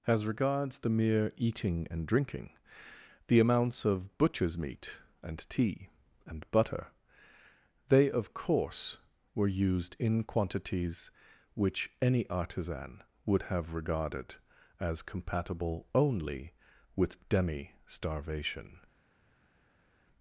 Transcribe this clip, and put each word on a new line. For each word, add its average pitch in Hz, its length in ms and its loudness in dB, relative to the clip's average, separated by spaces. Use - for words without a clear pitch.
As 110 180 2
regards 135 540 -2
the 117 100 0
mere 110 480 4
eating 90 540 0
and 82 160 -4
drinking, - 500 0
the 120 120 8
amounts 120 460 4
of 98 320 0
butcher's 92 400 2
meat 71 400 -8
and 82 280 -10
tea 104 400 0
and 80 260 -12
butter, - 360 2
they 135 200 8
of 117 240 -2
course - 680 -2
were 101 120 4
used 92 520 0
in 113 240 2
quantities 92 880 -2
which - 460 -2
any 123 300 2
artisan 82 760 -6
would 98 180 2
have 82 300 -4
regarded 80 640 -4
as 82 220 -2
compatible 87 920 -6
only 80 600 0
with - 320 0
demi 85 460 0
starvation. 76 920 -6